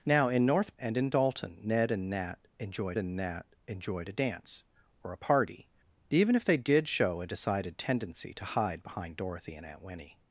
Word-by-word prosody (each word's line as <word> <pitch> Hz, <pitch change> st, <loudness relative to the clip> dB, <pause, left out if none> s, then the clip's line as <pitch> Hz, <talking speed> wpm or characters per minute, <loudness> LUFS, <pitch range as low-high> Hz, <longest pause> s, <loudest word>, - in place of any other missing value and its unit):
Now, 145 Hz, -3 st, +6 dB
in 125 Hz, 0 st, +4 dB
North 190 Hz, +9 st, +3 dB
And 115 Hz, -1 st, -4 dB
in 135 Hz, +1 st, +2 dB
Dalton, 130 Hz, -10 st, +1 dB
Ned 115 Hz, +2 st, +2 dB
and 95 Hz, -3 st, -2 dB
Nat 95 Hz, -2 st, -6 dB
enjoyed 100 Hz, -3 st, -4 dB
and 90 Hz, -3 st, -3 dB
Nat 90 Hz, -2 st, -6 dB
enjoyed 95 Hz, -3 st, -6 dB
a 100 Hz, -, -9 dB
dance, 125 Hz, 0 st, -2 dB, 0.4 s
or -, -, -9 dB
a -, -, -10 dB
party, -, -, +1 dB, 0.4 s
even 205 Hz, +11 st, +6 dB
if 235 Hz, -, -2 dB
they 180 Hz, -, +6 dB
did 150 Hz, +3 st, +4 dB
show 90 Hz, -10 st, +2 dB
a 90 Hz, -, -7 dB
decided 95 Hz, -3 st, -1 dB
tendency 115 Hz, -10 st, -2 dB
to -, -, -10 dB
hide -, -, -1 dB
behind 85 Hz, -2 st, -10 dB
Dorothy 85 Hz, -3 st, -7 dB
and 75 Hz, +2 st, -14 dB
Aunt 80 Hz, +1 st, -15 dB
Winnie. 90 Hz, -6 st, -14 dB
100 Hz, 190 wpm, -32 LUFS, 90-130 Hz, 0.4 s, Now